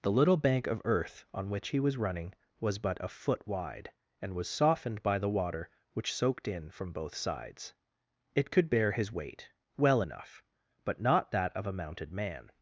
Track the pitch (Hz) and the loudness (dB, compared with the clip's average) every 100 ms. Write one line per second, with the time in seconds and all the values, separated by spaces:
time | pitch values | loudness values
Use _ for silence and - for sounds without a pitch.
0 | 101 107 156 180 139 131 - 113 - 101 | 2 4 6 6 4 2 0 -2 2 0
1 | - - - 98 98 101 - 139 139 135 | 0 -10 -10 -6 -2 -4 -2 0 0 0
2 | 101 87 85 - _ _ 110 104 101 92 | -2 -2 -6 -12 _ _ -2 0 -2 -2
3 | 92 - - 123 - 95 82 53 - _ | -6 -4 -2 -2 -2 -4 -4 -8 -14 _
4 | _ _ 98 90 87 - 151 160 117 107 | _ _ -6 -4 -4 2 4 4 -2 -2
5 | 101 101 101 104 87 82 85 _ _ - | 0 2 2 0 0 -4 -8 _ _ -6
6 | - - 127 123 - 90 78 - 92 85 | -4 0 0 0 -4 -6 -10 -10 -8 -6
7 | 78 - - 69 57 - - _ _ _ | -6 -4 -4 -4 -8 -14 -18 _ _ _
8 | _ _ _ - - - 165 117 107 101 | _ _ _ -2 2 2 4 2 4 2
9 | 101 87 71 - - _ _ - 139 127 | -2 -4 -8 -12 -20 _ _ 2 4 4
10 | 87 57 - - _ _ _ _ - - | 2 -4 -14 -20 _ _ _ _ -6 0
11 | 117 165 - 101 92 - 101 95 78 82 | 4 4 2 0 0 -2 -4 -4 -6 -8
12 | 76 92 104 71 55 _ | -6 -4 -6 -6 -14 _